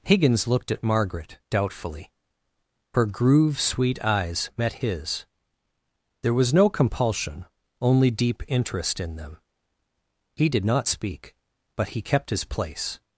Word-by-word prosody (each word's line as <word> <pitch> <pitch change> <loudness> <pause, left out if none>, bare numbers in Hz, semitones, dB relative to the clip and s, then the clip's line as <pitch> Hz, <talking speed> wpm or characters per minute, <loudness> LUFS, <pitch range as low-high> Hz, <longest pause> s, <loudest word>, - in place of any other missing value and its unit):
Higgins 140 - +4
looked 125 +1 0
at - - -4
Margaret, 105 -8 -2
doubtfully. 85 -5 -4 0.8
Her 120 - +4
groove 135 +8 +4
sweet 125 0 +1
eyes 95 -6 0
met 115 -1 -1
his; 90 - -4 1.0
there 120 - +2
was 125 +1 +2
no 195 +4 +7
compulsion, 115 - -1 0.4
only 130 +1 +5
deep 120 +2 -1
interest 115 -11 -1
in 85 -3 -7
them. 80 0 -14 1.0
He 155 +1 +3
did 105 -10 0
not 115 +3 +2
speak, - - -3 0.4
but - - -2
he - - -6
kept - - -1
his - - -1
place. - - -5
115 Hz, 130 wpm, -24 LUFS, 95-130 Hz, 1.0 s, no